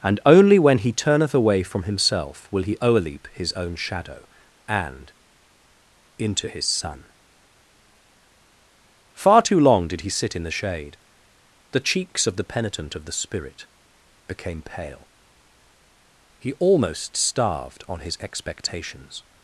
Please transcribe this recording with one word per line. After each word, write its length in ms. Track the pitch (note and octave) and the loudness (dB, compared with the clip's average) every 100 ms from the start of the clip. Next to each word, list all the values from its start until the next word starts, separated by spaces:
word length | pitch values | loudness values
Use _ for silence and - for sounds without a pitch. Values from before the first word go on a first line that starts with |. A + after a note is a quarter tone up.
And 160 | G2 G#2 | 0 4
only 320 | C#3+ F3 G3+ G3+ | 8 10 10 8
when 220 | D3 B2+ | 6 4
he 120 | A#2+ | 0
turneth 420 | A2 - D3 D3+ | -2 0 2 2
away 280 | C3+ G#2+ G2 | 2 4 2
from 200 | F2+ G2+ | 0 -6
himself 640 | F2 G2+ - F#2+ C#2+ - - | -4 -2 0 -2 -6 -14 -6
will 120 | G2 | -4
he 160 | F#2 G#2+ | -2 0
o'erleap 460 | A#2+ A2+ D#2+ D2 - | 2 2 0 -10 -16
his 200 | - F2 | -8 -6
own 220 | - F2 | -6 -8
shadow 500 | E2+ - F#2 E2 - - _ _ _ - | -6 -8 -8 -10 -18 -20 _ _ _ -4
and! 460 | G#2 D#2+ C2 - _ _ _ _ _ _ _ _ _ _ - | -4 -4 -12 -20 _ _ _ _ _ _ _ _ _ _ -6
into 320 | A2 F#2+ - | -4 -4 -6
HIS 200 | D#2+ - | -6 -6
sun. 360 | - E2+ C2+ - _ _ _ _ _ _ _ _ _ _ _ _ _ _ _ _ _ _ _ _ | -4 -6 -12 -20 _ _ _ _ _ _ _ _ _ _ _ _ _ _ _ _ _ _ _ _
Far 300 | - F#3+ A3+ | 0 6 6
too 160 | A3+ F#3 | 6 6
long 280 | C#3 G#2+ E2 | 6 6 2
did 140 | F2 | -6
he 80 | F#2+ | -6
sit 260 | - A2+ | -6 -4
in 80 | F2+ | -6
the 140 | E2 - | -8 -6
shade; 400 | G2+ E2+ D2 - _ _ _ _ _ _ _ | -6 -8 -12 -18 _ _ _ _ _ _ _
the 100 | - | -4
cheeks 460 | - F#3 F#3 - - | -2 -4 -4 -4 -4
of 80 | |
the 100 | F#2+ | -4
penitent 500 | G2 A#2+ A2 - D#2 | -6 -4 -6 -8 -10
of 100 | E2 | -12
the 80 | D#2 | -10
spirit 540 | - - F#2+ C#2+ - - _ _ _ _ _ - | -10 -8 -8 -10 -16 -20 _ _ _ _ _ -14
became 340 | - F#2+ E2 | -12 -10 -10
pale; 460 | - - D#2 B1+ - _ _ _ _ _ _ _ _ _ _ _ _ _ | -12 -12 -12 -14 -20 _ _ _ _ _ _ _ _ _ _ _ _ _
he 160 | A#2+ | -10
almost 600 | - F3+ F#3 F#2 D#2 - - | -2 2 4 2 -4 -8 -4
starved 680 | - - A2 D2+ B1 - - | -2 0 0 -2 -8 -16 -12
on 140 | F2 | -10
his 160 | F2 - | -8 -10
expectations. 1040 | G2+ - - D#2+ - F2 - C#2 C#2 - _ _ | -10 -10 -12 -8 -8 -8 -12 -16 -18 -20 _ _